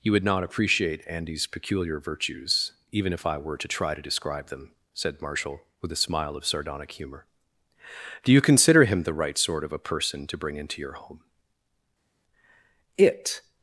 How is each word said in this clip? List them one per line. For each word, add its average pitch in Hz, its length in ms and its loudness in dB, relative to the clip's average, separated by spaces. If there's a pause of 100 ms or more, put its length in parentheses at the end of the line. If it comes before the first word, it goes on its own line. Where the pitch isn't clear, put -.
"You 110 100 2
would 98 100 2
not 95 200 2
appreciate 87 640 -2
Andy's 80 380 -6
peculiar 85 540 -6
virtues - 720 -4 (220)
even 98 200 0
if 85 120 -8
I 78 120 0
were 76 200 -8
to - 100 -8
try 80 260 -2
to 76 80 -8
describe 73 460 -6
them," 67 240 -14 (240)
said 71 260 -6
Marshall 73 400 -6 (180)
with 82 120 -8
a 82 120 -2
smile 76 320 -2
of 71 80 -12
sardonic 73 500 -6
humor. 67 340 -14 (960)
"Do 127 80 6
you 135 100 12
consider 151 440 8
him 95 180 0
the 82 100 -4
right 76 240 -2
sort 78 260 -2
of 76 80 -8
a 78 60 -6
person 76 480 -6
to 80 120 -10
bring 76 180 -6
into 73 260 -10
your 69 120 -10
home?" - 300 -18 (1800)
"It - 420 4 (220)